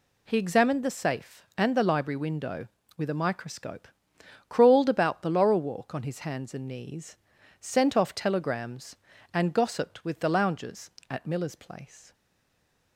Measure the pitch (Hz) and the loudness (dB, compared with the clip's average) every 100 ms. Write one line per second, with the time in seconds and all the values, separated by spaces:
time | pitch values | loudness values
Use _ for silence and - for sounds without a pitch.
0 | _ _ - 226 185 233 240 277 254 - | _ _ -2 -2 2 4 4 2 -2 -2
1 | 165 127 - - _ - 220 254 202 151 | -2 -2 -8 -20 _ -2 0 2 2 2
2 | 143 139 156 156 131 85 - _ _ - | -2 -4 -4 -4 -6 -8 -12 _ _ -8
3 | 151 151 165 190 - - - - - _ | -6 -2 -2 -2 -10 -12 -12 -14 -20 _
4 | _ _ - - _ - 240 262 269 208 | _ _ -20 -20 _ 6 8 8 6 2
5 | 165 - 170 175 202 202 143 117 - 151 | 0 0 -2 2 4 4 0 -10 -10 -8
6 | 127 - 160 131 131 139 131 127 120 151 | -8 -8 -8 -8 -8 -10 -10 -10 -10 -12
7 | - - _ _ - _ - 254 269 226 | -14 -20 _ _ -20 _ -2 2 4 4
8 | 180 - 202 190 147 120 117 123 - - | 0 0 -2 -2 -2 -6 -6 -12 -16 -20
9 | _ - _ 175 175 196 233 - - - | _ -20 _ 0 2 2 0 -2 -6 -6
10 | 165 156 160 175 202 151 - - - - | -10 -2 2 2 2 -2 -10 -14 -20 -20
11 | _ 131 - 175 165 - - - 135 - | _ -8 -4 -4 -4 -8 -18 -18 -18 -20
12 | - _ _ _ _ _ _ _ _ | -20 _ _ _ _ _ _ _ _